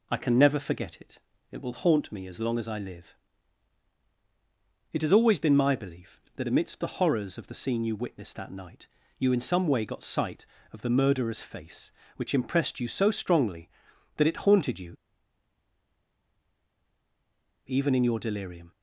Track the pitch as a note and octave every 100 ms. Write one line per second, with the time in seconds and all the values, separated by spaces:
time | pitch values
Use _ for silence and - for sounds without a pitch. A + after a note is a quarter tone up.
0 | _ A#2+ - A#2+ C#3+ C#3+ - A2+ F#2 -
1 | - - _ _ _ - B2+ A#2+ F3+ D3+
2 | - G#2 F#2+ F2+ A2+ A#2 A2+ G#2+ G2 F2
3 | - _ _ _ _ _ _ _ _ _
4 | _ _ _ _ _ _ _ _ _ C#3+
5 | D3+ G3+ A#3 F#3 D#3 C#3+ C#3 C3+ F#2+ F2
6 | F2 - _ - A#2+ C3 F3 - D#3+ -
7 | F3+ A2+ G2+ G#2 - - - A#2 A2+ G#2
8 | A#2+ - G2+ - - F#2+ F2+ - - _
9 | _ _ B2+ B2 - F3+ F3+ B2+ A2 B2
10 | - - G#2 - - _ _ - A#2+ B2
11 | C#3 C3+ A#2 G#2+ - G2 D#2+ - - _
12 | - - B2+ C#3 B2 E3+ D3 - A#2+ -
13 | G3+ G#3+ - E3+ A2+ E2+ E2 _ _ _
14 | _ - D#3 - - G#3 - F#2+ E2+ -
15 | _ _ _ _ _ _ _ _ _ _
16 | _ _ _ _ _ _ _ _ _ _
17 | _ _ _ _ _ _ - C3 C#3 C3
18 | B2 A2+ A2+ G#2 F#2+ E2+ E2+ _